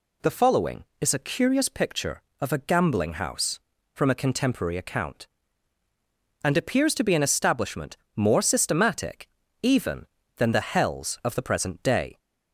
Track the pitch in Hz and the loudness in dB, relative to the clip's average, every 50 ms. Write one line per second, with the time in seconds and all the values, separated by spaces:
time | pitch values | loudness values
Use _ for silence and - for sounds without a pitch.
0 | _ _ _ _ - 240 - - 247 254 233 123 87 67 60 - - _ _ _ | _ _ _ _ -4 -4 2 4 4 4 4 4 0 0 -6 -8 -14 _ _ _
1 | - - - 131 _ - - - 247 254 262 269 262 - _ - 175 - - - | -2 -2 -2 -2 _ -8 -2 0 2 2 4 2 0 0 _ -2 -4 -2 -2 -6
2 | - 85 67 - _ _ _ _ 143 127 151 139 - - 180 175 180 165 127 95 | -6 -6 -8 -8 _ _ _ _ -4 -2 -2 -4 0 0 2 2 4 2 2 0
3 | 80 82 82 80 95 67 62 - - - - - _ _ _ _ _ _ _ - | -2 -2 -4 -6 -6 -6 -4 -4 -4 -4 -4 -8 _ _ _ _ _ _ _ 0
4 | 151 131 127 - - 135 123 - - 131 117 - 95 85 85 90 - - - 131 | 2 2 2 2 0 -2 0 0 -2 -2 -2 -2 -4 -4 -4 -6 -8 -6 -6 -4
5 | 90 71 - _ - _ _ _ _ _ _ _ _ _ _ _ _ _ _ _ | -6 -6 -10 _ -20 _ _ _ _ _ _ _ _ _ _ _ _ _ _ _
6 | _ _ _ _ _ _ _ _ - 147 143 165 - - - 262 294 311 - - | _ _ _ _ _ _ _ _ 0 2 2 2 0 2 0 2 2 2 0 0
7 | 226 208 175 156 143 135 - - - 180 156 123 101 - - - 76 - - _ | 0 2 2 2 2 2 0 0 2 0 0 0 -4 -6 -6 -10 -10 -12 -14 _
8 | _ _ _ 110 104 104 120 175 208 - - 247 - - 160 156 214 233 165 - | _ _ _ 2 4 4 4 4 4 2 2 2 2 0 2 2 2 0 0 -4
9 | - - - _ - _ _ _ _ _ _ _ - 247 269 233 - 85 71 64 | -8 -10 -10 _ -20 _ _ _ _ _ _ _ 2 2 2 2 2 -2 -6 -6
10 | - _ _ _ _ _ _ - 120 113 113 107 - - - 185 143 92 69 67 | -12 _ _ _ _ _ _ 0 0 2 2 0 -2 0 0 0 0 0 -2 -6
11 | - - - - - 127 - - - - 104 87 - 95 90 - _ 127 123 98 | -8 -8 -8 -4 -6 -4 -4 -4 -2 -2 -2 -2 -2 -6 -8 -4 _ 0 0 0
12 | 71 64 - _ _ _ _ _ _ _ | -2 -4 -12 _ _ _ _ _ _ _